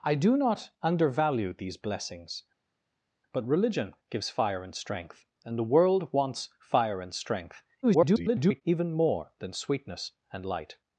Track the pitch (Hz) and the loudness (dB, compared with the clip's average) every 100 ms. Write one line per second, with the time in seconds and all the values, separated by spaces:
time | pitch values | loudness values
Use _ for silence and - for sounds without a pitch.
0 | 151 151 180 277 269 - - _ 165 170 | 2 4 4 4 2 0 -6 _ 0 4
1 | 156 127 156 127 95 90 92 87 107 98 | 2 4 2 2 -2 -4 -8 -6 -4 -4
2 | - 87 85 - _ _ _ _ _ _ | -6 -12 -14 -14 _ _ _ _ _ _
3 | _ _ _ 135 117 156 233 180 98 - | _ _ _ -6 0 2 2 0 -6 -10
4 | _ 113 - - 107 95 92 - - 95 | _ -6 -4 -2 0 -2 -8 -12 -6 -8
5 | 85 - _ _ - 117 113 147 185 190 | -8 -18 _ _ -8 -4 4 4 6 2
6 | 165 139 135 120 - _ _ 127 113 95 | 0 -2 -2 -6 -12 _ _ 2 2 -2
7 | 90 - - 104 82 - _ _ 247 165 | -6 -10 -6 -6 -6 -18 _ _ 2 4
8 | 143 214 170 240 160 - - 170 175 160 | 6 4 2 2 2 0 -2 -2 -2 0
9 | 160 92 76 _ 95 - - 139 - 87 | 0 0 -6 _ -10 -10 -4 -6 -6 -12
10 | - _ _ 95 92 87 78 - _ | -12 _ _ -10 -6 -6 -8 -20 _